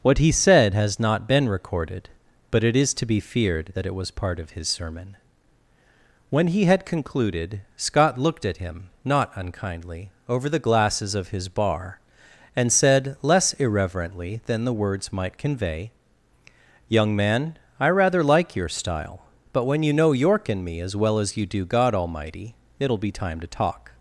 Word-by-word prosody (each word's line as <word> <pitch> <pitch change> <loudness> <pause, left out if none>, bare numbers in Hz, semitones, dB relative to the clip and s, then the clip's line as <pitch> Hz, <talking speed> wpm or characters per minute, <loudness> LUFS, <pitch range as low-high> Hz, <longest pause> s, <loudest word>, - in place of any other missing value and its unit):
What 135 +2 +5
he 155 +3 +5
said 155 - +7
has 105 0 0
not 110 0 0
been 135 +1 +4
recorded, 90 -5 -6 0.4
but 115 - +2
it 115 +1 +3
is 135 0 +4
to - - -3
be 110 -3 0
feared 95 -6 -2
that 95 0 -6
it 95 - -6
was 95 -1 -6
part 90 -2 -5
of 80 - -12
his 80 0 -6
sermon. 85 +4 -5 1.1
When 160 +5 +2
he 195 +3 +2
had 190 +1 +4
concluded, 105 - -4
Scott 150 -3 +3
looked 165 -2 -1
at 100 -2 -3
him, 90 0 -11 0.2
not 140 +1 +1
unkindly, 90 -1 -10 0.2
over 125 +4 -1
the 165 +1 0
glasses 105 -4 +1
of 95 -2 -5
his 95 -2 -6
bar, 95 -1 -3 0.6
and 125 -1 +1
said, 135 0 +5
less 185 +5 +5
irreverently 95 -4 -3
than 115 0 -2
the 125 -4 -2
words 100 -1 -3
might 95 -1 -6
convey, 110 - -5 0.9
"Young 105 -2 +3
man, 115 +11 0 0.2
I 140 +3 +4
rather 185 -1 +4
like 155 +3 +4
your 90 -3 -4
style; - - -6 0.3
but - - 0
when 145 +4 0
you 150 -1 +2
know 160 +1 +5
York 170 +11 +2
and 100 -5 -3
me 85 -1 -8
as 95 +4 -7
well 110 +1 +1
as 105 -1 -2
you 105 -2 -2
do 100 -4 -4
God 120 +5 +2
Almighty, 85 +5 -7 0.2
it'll 130 -6 -1
be 105 +1 -4
time 85 -5 -7
to 85 - -11
talk." - - -5
105 Hz, 175 wpm, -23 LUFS, 95-135 Hz, 1.1 s, said